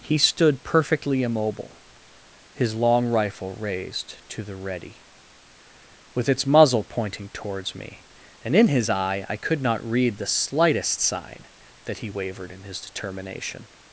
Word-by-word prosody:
He 150 +5 0
stood 150 -2 +5
perfectly 145 -4 +2
immobile 110 -3 -4 0.8
his 115 -3 -1
long 120 +1 +3
rifle 105 -4 -1
raised 100 -4 -5
to 110 - -8
the 100 -1 -11
"ready," 95 -2 -9 1.2
with 125 -1 -2
its 135 +1 +2
muzzle 140 -6 +7
pointing 105 -3 -6
towards 95 -2 -6
me - - -13 0.4
and - - -1
in 230 +3 +9
his 125 - +1
eye 95 0 -1
I - - -2
could 150 +8 -2
not 115 -4 0
read 120 -1 +1
the - - -6
slightest - - +2
sign - - -1 0.4
that - - -7
he 110 - -7
wavered 95 -2 -7
in 95 +1 -17
his 95 -3 -9
determination! 95 +1 -8
110 Hz, 145 wpm, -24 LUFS, 95-125 Hz, 1.2 s, in